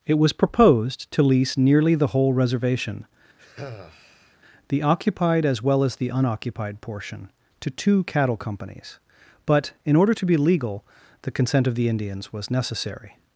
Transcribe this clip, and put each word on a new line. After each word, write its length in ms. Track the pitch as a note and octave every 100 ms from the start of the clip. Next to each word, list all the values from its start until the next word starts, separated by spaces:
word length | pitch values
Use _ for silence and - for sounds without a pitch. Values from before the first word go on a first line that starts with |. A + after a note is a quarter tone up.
It 120 | - D3+
was 160 | D#3
proposed 760 | - F#3 - A3 A#2+ A#2 - -
to 120 | -
lease 340 | C#3 C3 B2+ -
nearly 380 | C3 D3 D#3+
the 120 | D#3+ D3
whole 260 | C3+ C3+
reservation, 720 | B2+ B2+ B2 B2+ B2+ - G2+ - _ _ _ - - C#3 A2 E2+ - _ _ _ _ _ _ _
the 120 | C#3
occupied 640 | D3 E3 G#3+ - E3+ E3
as 180 | D3+ A#2+
well 220 | B2+ C#3
as 140 | C3+ -
the 120 | B2
unoccupied 720 | B2 C3 A2 A#2+ - G#2 G#2
portion, 480 | - G#2 - G#2 G2 _ _ _
to 100 | -
two 340 | - G3+ G3+
cattle 340 | F3+ D3+ C3+ A2
companies, 600 | A2+ G2 F#2+ G2 - - _ _ _ _ -
but 280 | D3 - _
in 120 | - D3
order 180 | G3+
to 120 | A3+ F3+
be 120 | D#3+
legal, 480 | D3 F3+ A#2+ G2+ _ _ _ _
the 100 | -
consent 360 | - B2 C#3 B2+
of 80 | A#2+
the 120 | A#2
Indians 440 | A2 G2+ G2 -
was 180 | G#2 G#2
necessary. 680 | B2+ - A2+ G#2 - G#2+ _ _